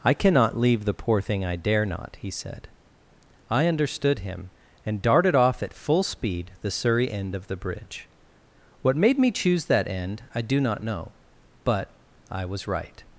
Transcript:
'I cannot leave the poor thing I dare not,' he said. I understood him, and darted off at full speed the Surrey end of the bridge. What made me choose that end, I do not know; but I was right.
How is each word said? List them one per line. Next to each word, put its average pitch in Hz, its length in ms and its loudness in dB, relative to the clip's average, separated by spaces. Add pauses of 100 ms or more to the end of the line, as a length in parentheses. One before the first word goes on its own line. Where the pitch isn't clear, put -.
'I 131 120 4
cannot 135 420 4
leave 117 280 2
the 101 80 0
poor 107 280 0
thing 98 260 -2
I 87 120 -2
dare 107 280 0
not,' - 360 -6
he 98 100 -8
said. - 380 -12 (800)
I 131 160 2
understood 147 520 0
him, 92 320 -10 (340)
and 107 160 -2
darted 151 340 4
off 123 260 4
at - 120 -6
full 170 300 0
speed 90 480 -4 (100)
the 101 100 -4
Surrey 120 400 0
end 98 240 -6
of 92 120 -8
the 95 100 -4
bridge. - 500 -10 (720)
What 131 140 2
made 254 240 4
me 254 120 4
choose 180 340 0
that 104 240 2
end, 95 340 -6 (100)
I 120 80 -2
do 127 200 0
not 110 240 -2
know; 101 300 -6 (500)
but 98 320 0 (340)
I 95 160 -4
was 95 220 -6
right. 85 380 -6 (140)